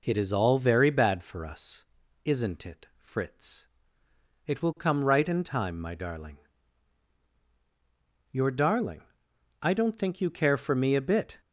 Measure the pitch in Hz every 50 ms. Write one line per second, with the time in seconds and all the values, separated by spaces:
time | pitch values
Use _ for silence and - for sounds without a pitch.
0 | _ - 104 104 101 92 101 98 107 123 131 135 127 127 113 120 135 151 143 135
1 | 120 104 95 87 - - - 87 80 78 76 - - - - - - _ _ _
2 | _ _ _ _ _ 151 147 127 120 101 87 - - 92 80 _ - _ _ _
3 | _ - - 113 90 - _ _ - - - - - _ _ _ _ _ _ _
4 | _ _ _ _ _ _ _ _ _ - 143 - - 170 156 - - 170 147 143
5 | 139 135 135 143 151 175 170 175 175 - - 127 101 90 85 85 82 82 87 82
6 | 92 87 82 80 78 76 73 - _ _ _ _ _ _ _ _ _ _ _ _
7 | _ _ _ _ _ _ _ _ _ _ _ _ _ _ _ _ _ _ _ _
8 | _ _ _ _ _ _ - 131 131 135 127 127 143 160 202 247 214 107 78 76
9 | - _ _ _ _ _ _ _ _ _ _ _ - 165 185 214 226 226 226 -
10 | 202 185 180 - 190 170 - - 160 143 143 131 - - 135 127 131 135 135 139
11 | 135 131 202 226 131 - - - _ _